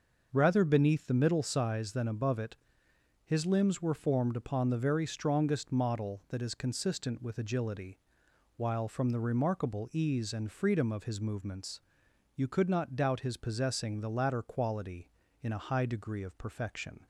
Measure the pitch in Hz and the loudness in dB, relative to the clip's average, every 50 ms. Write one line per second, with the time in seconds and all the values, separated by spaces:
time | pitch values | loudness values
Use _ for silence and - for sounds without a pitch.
0 | _ _ _ _ _ _ - 135 143 170 170 208 190 151 147 147 143 151 156 156 | _ _ _ _ _ _ 2 6 6 6 6 6 6 6 6 6 6 6 4 2
1 | - - 123 127 139 156 175 160 127 - - 147 120 113 110 110 110 101 - 131 | 2 2 4 4 6 6 4 2 0 0 0 0 0 0 0 -2 -4 -4 -2 -2
2 | 120 113 110 107 131 135 127 107 110 113 - _ _ _ _ _ _ _ _ _ | -2 -2 -2 0 0 0 0 -2 -4 -8 -10 _ _ _ _ _ _ _ _ _
3 | _ _ _ _ _ _ 160 156 156 180 190 196 202 196 180 - 170 165 147 - | _ _ _ _ _ _ -2 0 2 2 2 4 4 2 2 0 -2 -2 -2 0
4 | - 156 135 127 123 120 117 120 - - 143 131 127 123 123 117 123 139 147 160 | 0 2 2 4 2 0 -2 -4 -6 -2 0 0 2 2 2 2 2 2 2 2
5 | 160 147 - - - 151 143 151 151 143 147 131 - - 131 127 123 120 117 113 | 0 -4 -6 -2 0 2 2 2 2 2 0 -2 -2 -2 0 0 2 0 0 -2
6 | 107 101 101 101 _ _ - 123 120 117 - _ - 127 123 - - 190 175 - | -4 -6 -8 -10 _ _ -6 -6 -4 -6 -6 _ -4 -4 -4 -2 -2 -2 -2 -2
7 | - 131 117 113 123 120 110 - 113 101 123 127 117 110 104 98 92 92 92 _ | -4 -4 -6 -4 -6 -8 -6 -6 -4 -2 -2 -2 0 -2 -4 -8 -10 -14 -16 _
8 | _ _ _ _ _ _ _ _ _ _ _ - 117 117 113 113 113 110 - - | _ _ _ _ _ _ _ _ _ _ _ -4 -2 0 0 0 -2 -4 -2 0
9 | 131 123 120 117 113 120 117 120 139 170 185 - - 123 104 104 110 120 - 160 | 2 2 2 2 0 2 2 4 2 2 2 0 -2 -4 -2 -6 -8 -4 -2 0
10 | 160 151 135 123 113 101 113 110 107 104 - - - 202 208 165 127 113 110 104 | 0 2 0 0 -2 -4 -4 -4 -6 -6 -4 0 2 2 4 4 2 2 0 -4
11 | - 123 110 104 110 110 104 101 92 101 92 95 - - - - _ _ _ _ | -4 -6 -4 -2 -2 -2 -2 -4 -6 -6 -8 -8 -10 -12 -14 -14 _ _ _ _
12 | _ _ _ _ _ _ _ - 135 127 - 190 190 180 185 175 156 - 131 123 | _ _ _ _ _ _ _ -4 -4 0 2 0 2 2 2 0 -2 -2 -2 0
13 | 143 135 131 123 - 127 117 - - 120 110 113 131 131 120 - - 113 107 107 | 0 0 0 0 -2 -6 -6 -4 -6 -6 -2 0 -2 -2 -2 -2 -4 -4 -4 -4
14 | 104 110 110 120 131 135 127 120 110 - - - 123 113 107 107 98 92 90 87 | -4 -4 -2 0 0 0 0 -2 -6 -4 -4 -2 -2 0 -2 -4 -6 -8 -10 -12
15 | 87 _ _ _ _ _ _ _ - 117 110 104 - - 135 127 127 123 120 107 | -14 _ _ _ _ _ _ _ -6 -4 -4 -4 -4 -2 0 0 0 0 -2 -6
16 | - 110 110 101 95 92 - _ - 110 - - 120 104 _ - - - - - | -4 -6 -6 -6 -6 -8 -10 _ -12 -10 -6 -6 -6 -6 _ -10 -12 -10 -12 -16
17 | - | -20